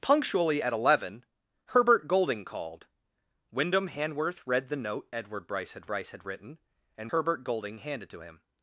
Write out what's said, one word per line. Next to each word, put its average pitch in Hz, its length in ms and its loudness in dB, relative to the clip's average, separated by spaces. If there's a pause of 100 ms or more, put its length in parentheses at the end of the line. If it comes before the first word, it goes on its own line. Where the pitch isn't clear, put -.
Punctually 175 600 4
at 123 100 0
eleven 117 540 2 (400)
Herbert 233 420 4
Golding 147 380 2
called. 85 420 -8 (640)
Wyndham 175 380 0
Hanworth 151 560 -4
read 127 240 0
the 143 80 -2
note 110 340 -4
Edward 104 340 -6
Bryce 95 280 -4
had - 160 -14
Bryce 101 260 -4
had - 160 -14
written, 101 320 -10 (400)
and 110 120 -8
Herbert 151 380 0
Golding 110 360 -4
handed 127 320 -8
to 90 100 -12
him. 82 200 -18 (200)